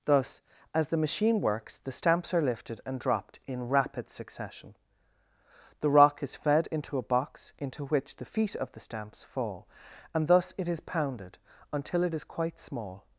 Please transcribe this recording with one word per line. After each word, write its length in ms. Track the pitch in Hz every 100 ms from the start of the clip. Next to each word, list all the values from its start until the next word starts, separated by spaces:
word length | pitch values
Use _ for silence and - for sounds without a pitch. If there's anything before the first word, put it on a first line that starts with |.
Thus, 360 | - 143 127 - _ - _
as 160 | 165 156
the 100 | 160
machine 420 | 156 - 220 226
works, 380 | 120 107 - -
the 140 | -
stamps 420 | - 170 175 -
are 80 | 175
lifted 380 | 143 117 - 113 -
and 140 | 131
dropped 400 | 135 107 - - -
in 220 | 127 120
rapid 400 | 139 131 - 110
succession. 680 | - 113 - 104 - - - _ _ _ _ _ _ _ - - _
The 80 | 151
rock 320 | 147 147 -
is 140 | 135 -
fed 320 | 151 151 165
into 260 | 156 - 135
a 40 |
box 520 | 117 123 143 - - -
into 280 | 139 - 139
which 300 | 147 - -
the 100 | 123
feet 300 | - 220 -
of 160 | 127
the 80 | 110
stamps 440 | - 113 107 -
fall, 440 | - - 113 90 - - - - -
and 140 | 160 156
thus 260 | 180 - -
it 100 | 170
is 120 | 165
pounded 580 | - 170 143 123 92 - _ - -
until 320 | 147 - 175
it 100 | 175
is 100 | 156
quite 360 | - - 165 -
small. 460 | - 131 101 95 _